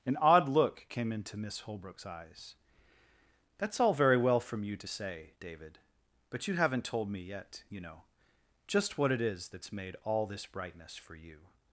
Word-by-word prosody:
An 130 +2 0
odd 160 +1 +8
look 155 +3 +2
came 120 -2 -3
into 105 -1 -8
Miss 105 0 -7
Holbrook's 95 -4 -13
eyes. 85 -1 -14 1.0
"That's 205 +3 -4
all 230 -5 +6
very 135 -5 +6
well 125 0 +4
from 115 -3 -7
you 105 0 -5
to - - -14
say, 90 -6 -8
David, 80 -3 -15 0.5
but - - -6
you 195 - -1
haven't 155 -8 +2
told 110 -4 -3
me 100 -2 -7
yet, 95 +1 -12
you 100 -1 -12
know, 80 -2 -16 0.6
just 205 -2 +1
what 140 -2 +3
it 130 -3 +1
is 95 -6 -3
that's 95 +2 -14
made 95 -2 -9
all 110 0 0
this 100 +1 -9
brightness 85 -4 -11
for 80 - -15
you." 80 +1 -20
105 Hz, 185 wpm, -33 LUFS, 90-130 Hz, 1.0 s, odd